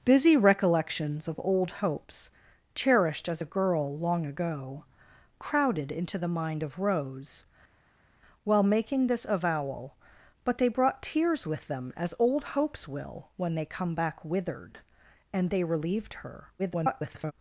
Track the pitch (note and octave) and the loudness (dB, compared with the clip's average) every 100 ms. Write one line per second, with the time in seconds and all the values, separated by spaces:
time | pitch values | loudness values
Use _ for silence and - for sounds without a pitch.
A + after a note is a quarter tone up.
0 | - C4 D#4+ D4+ G3 G3 F#3 E3 D#3+ - | 6 6 8 8 8 6 4 2 0 -4
1 | D3+ D3+ E3 D#3 - F#3+ F3+ - F#3+ C#3+ | -2 -2 -6 -4 0 2 0 -2 -2 -2
2 | - - - _ _ _ _ - C4+ A#3+ | -8 -16 -16 _ _ _ _ -2 4 6
3 | E3 C#3+ - E3 D#3 G3 F#3+ E3 C#3+ C#3+ | 4 0 -6 -6 -4 0 2 2 0 -2
4 | E3+ F3 D3+ C#3+ E3+ D3+ C3 C#3 - _ | 0 0 -2 -4 -4 -4 -8 -12 -16 _
5 | - - _ _ - D4 C#4 E3 C#3 E3 | -20 -20 _ _ -2 2 2 0 -4 -4
6 | F3 F#3+ F3 E3+ D#3+ D#3 D3+ F3 G3+ F3+ | -4 -4 -2 -2 -2 -4 -6 -2 0 0
7 | C3+ C3+ C#3+ - - _ _ _ _ _ | -2 -10 -12 -14 -16 _ _ _ _ _
8 | _ _ - _ G#3 G#3 G3+ G#3+ A3 C4+ | _ _ -20 _ 2 4 6 2 2 0
9 | B3+ A#3+ - F#3+ E3+ D#3 C#3 A#2 C3 _ | 2 0 0 0 0 -2 -4 -8 -12 _
10 | - - - _ - A#3+ B3 A#3 C4 - | -20 -20 -20 _ -4 2 0 4 0 0
11 | - D#4 E4+ D#4+ D#3 D3+ - C3+ B2+ - | -4 0 0 0 -2 -6 -6 -6 -6 -6
12 | F3 - A#3+ C#4+ - C#4+ D4 - - C#3 | -6 0 2 2 -2 -2 -2 -4 -10 -10
13 | C#3 - - - F3 D#3+ D#3 - F3+ E3 | -10 -14 -14 -6 -2 -2 -4 -4 -4 -2
14 | E3 - D3+ F#3 F3 - F#2 - _ _ | -4 -4 -4 -4 -4 -8 -14 -20 _ _
15 | - _ _ F#3+ F3+ F#3+ E3+ D#3+ E3 G#3 | -20 _ _ -2 0 0 0 0 0 -2
16 | G#3 - - - - _ F#3 E3+ D#3+ - | -4 -14 -14 -16 -20 _ -4 0 0 -2
17 | - - D#3 - | -8 -6 -10 -8